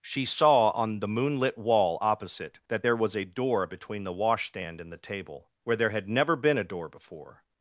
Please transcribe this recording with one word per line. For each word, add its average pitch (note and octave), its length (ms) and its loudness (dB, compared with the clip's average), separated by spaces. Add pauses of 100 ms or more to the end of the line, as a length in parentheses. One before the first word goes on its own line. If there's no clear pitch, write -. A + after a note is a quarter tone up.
She C3+ 220 -4
saw B2+ 460 6
on A2 280 -2
the G2+ 80 -4
moonlit B2+ 520 0
wall G2+ 420 2
opposite G#2 580 -4 (100)
that A2+ 160 -2
there A#2+ 120 4
was A2 220 0
a G2 80 -2
door G#2 420 -2
between G2 380 -10
the F#2 80 -6
washstand F#2 680 -2
and E2+ 140 -14
the E2 80 -16
table, D#2+ 480 -12 (160)
where A#2 120 0
there A2 140 2
had G#2 160 -4
never C#3+ 300 2
been C#3 220 2
a G2+ 60 -2
door E2+ 260 -8
before. - 540 -20 (160)